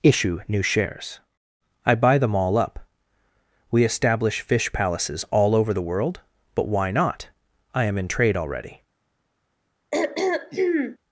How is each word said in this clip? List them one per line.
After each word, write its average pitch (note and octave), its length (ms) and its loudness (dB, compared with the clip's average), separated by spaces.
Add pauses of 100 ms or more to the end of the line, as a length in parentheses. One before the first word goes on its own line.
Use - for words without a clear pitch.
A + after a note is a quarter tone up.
Issue F#2+ 440 4
new G#2 160 0
shares. - 560 -4 (680)
I B2 80 4
buy B2 240 4
them A2+ 180 2
all F#2+ 220 0
up. - 220 -2 (880)
We A#2 160 4
establish A2+ 560 0
fish - 320 -2
palaces E2+ 560 -4
all G#2+ 240 4
over A2 220 2
the F#2+ 60 -2
world? F#2+ 400 -4 (340)
But - 120 0
why G2 220 0
not? C#3 400 -2 (440)
I C3 100 0
am G2+ 140 0
in F#2 100 -4
trade G#2+ 300 2
already. C#2 440 -8 (2250)